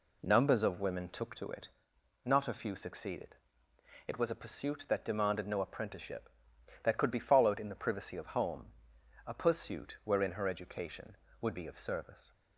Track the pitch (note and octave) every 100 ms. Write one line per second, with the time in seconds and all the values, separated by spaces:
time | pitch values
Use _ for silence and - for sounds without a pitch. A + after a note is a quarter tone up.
0 | _ _ F#2 G#2+ C#3+ A#2 G#2 F#2 G2 F2+
1 | F2+ - A#2 - - - - _ _ _
2 | _ _ A#2+ C#3 C3+ G#2+ G#2+ F#2+ F2+ -
3 | G2+ F2 - - _ _ _ _ _ -
4 | - - A2+ A2 - - C#3+ D3 - G#2
5 | - G#2+ G#2 G#2 G2+ G2+ F#2+ - G#2+ F#2
6 | - A1 - _ - - - - A2+ -
7 | C3 A#2 - C3+ A2+ G2+ G#2+ G2 - F#2+
8 | - F2+ D#2 B2+ F#2+ C#2+ - - - -
9 | _ - - A#2+ E3+ E3 - D#2+ - -
10 | - G2+ F#2+ F#2+ G2 F2+ F#2 - E2+ -
11 | - - _ - A2+ F2+ D#2+ - - F2+
12 | - - - _ _